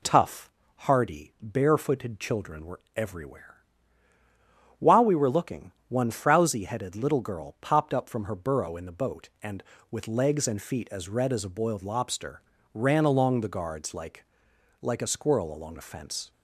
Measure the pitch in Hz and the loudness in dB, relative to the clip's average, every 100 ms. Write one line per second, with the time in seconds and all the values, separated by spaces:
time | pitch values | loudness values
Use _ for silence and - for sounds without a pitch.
0 | - 135 110 - - _ _ _ - 131 | 6 4 4 -4 -20 _ _ _ 2 4
1 | 117 76 76 _ 110 131 143 151 - 135 | 2 -4 -16 _ -6 0 2 2 2 -2
2 | 120 110 - 113 90 78 80 90 _ - | -4 -10 -4 -4 -4 -12 -12 -14 _ -6
3 | 107 90 71 67 - - _ _ _ _ | -6 -8 -14 -16 -20 -20 _ _ _ _
4 | _ _ _ _ _ _ _ _ 147 202 | _ _ _ _ _ _ _ _ 6 8
5 | 233 165 139 151 - 78 90 _ _ 123 | 8 4 4 2 -2 -12 -14 _ _ 0
6 | 120 - 143 160 170 117 92 117 95 98 | 0 0 4 6 6 0 -6 -8 -8 -4
7 | 135 147 107 87 73 - - 240 - 131 | 0 0 0 -8 -10 -14 2 2 4 -4
8 | - 117 101 98 127 139 85 85 90 87 | -2 -6 -6 -4 0 0 0 -6 -10 -4
9 | 127 76 - _ 107 95 - - _ 113 | -4 -4 -16 _ -10 -10 -12 -20 _ -8
10 | 113 113 139 147 127 101 - 127 - 98 | -4 0 2 2 -2 -4 -4 -6 -4 -10
11 | 87 113 131 120 95 90 113 104 95 117 | -6 -2 0 -2 -4 -4 -4 -4 -4 -4
12 | 123 - 73 - _ _ _ 110 131 156 | -2 -6 -8 -14 _ _ _ -2 2 4
13 | 156 135 131 127 107 95 82 80 - 87 | 4 4 4 2 -2 -6 -6 -8 -10 -10
14 | 82 - _ _ _ _ _ _ 123 120 | -12 -14 _ _ _ _ _ _ -6 -4
15 | 113 - 151 131 80 76 80 82 - 80 | -4 -2 2 2 0 -8 -12 -14 -14 -16
16 | 73 - - _ | -10 -10 -12 _